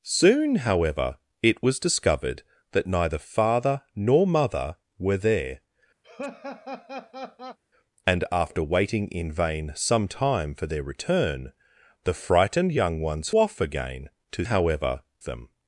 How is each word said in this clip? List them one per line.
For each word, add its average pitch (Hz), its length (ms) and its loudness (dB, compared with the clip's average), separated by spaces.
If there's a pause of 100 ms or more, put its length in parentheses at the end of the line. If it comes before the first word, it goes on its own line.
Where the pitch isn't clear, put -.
Soon, 269 540 4
however, 82 600 2 (260)
it 113 180 4
was 127 180 2
discovered - 640 0 (300)
that - 160 0
neither 85 300 0
Father 123 680 0 (120)
nor 123 300 4
Mother 135 520 0 (200)
were 95 200 0
there; 92 440 0 (2500)
and 90 280 0
after 85 320 -2
waiting 98 440 -2
in 85 220 -6
vain 78 460 -4
some 110 320 -2
time 92 480 -4
for - 100 -6
their 76 160 -4
return, 69 680 -4 (500)
the 90 120 -2
frightened 101 580 2
young 87 280 0
ones 78 360 -4
off 220 240 2
again 67 500 -6 (200)
to - 160 -4
however 80 600 0 (220)
them. 60 260 -10 (180)